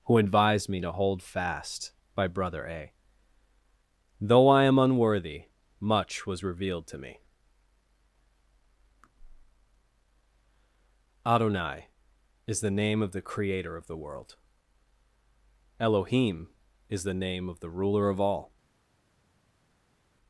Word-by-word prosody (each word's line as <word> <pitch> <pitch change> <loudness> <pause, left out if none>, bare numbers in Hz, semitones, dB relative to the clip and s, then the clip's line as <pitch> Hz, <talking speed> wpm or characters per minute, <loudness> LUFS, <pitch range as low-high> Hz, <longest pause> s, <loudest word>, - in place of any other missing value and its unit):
who 120 - +5
advised 105 -1 +4
me 95 -2 -4
to 85 -1 -4
hold 95 +1 -1
fast - - -6 0.2
by 100 -1 +1
Brother 90 -2 -5
A. 80 -2 -11 1.3
Though 120 +6 +7
I 135 0 +8
am 135 0 +6
unworthy, 110 - +2 0.4
much 105 -1 -1
was 95 -3 -7
revealed 90 -3 -5
to - - -13
me. - - -16 4.1
Adonai 105 -10 +1 0.6
is 110 -3 -2
the 105 -2 -1
name 105 +2 +1
of 105 -4 -3
the 95 0 -7
creator 95 -4 -5
of 85 - -18
the 80 - -11
world. 75 -2 -14 1.4
Elohim 105 -4 +1 0.4
is 100 -3 -5
the 100 -1 -3
name 90 -1 -5
of 85 -1 -12
the 85 - -12
ruler 100 +4 0
of 100 0 -3
all. 100 0 -1
100 Hz, 110 wpm, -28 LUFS, 90-105 Hz, 4.1 s, I